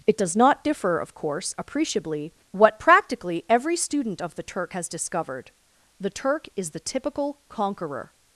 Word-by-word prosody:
It 215 - +5
does 195 -4 0
not 255 +5 +6
differ, 300 0 0
of - - -9
course, - - -4
appreciably, 165 - -3 0.2
what 215 +2 +6
practically 250 - +5
every 245 +10 +3
student 285 - -2
of 170 -1 -8
the 170 - -8
Turk 180 +1 -7
has 180 -3 -5
discovered: 160 -6 -5 0.5
the 200 0 -4
Turk 280 +4 -2
is 185 -5 -5
the 165 - -10
typical 285 - -4
conqueror. 195 -8 -5
205 Hz, 160 wpm, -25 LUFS, 170-285 Hz, 0.5 s, not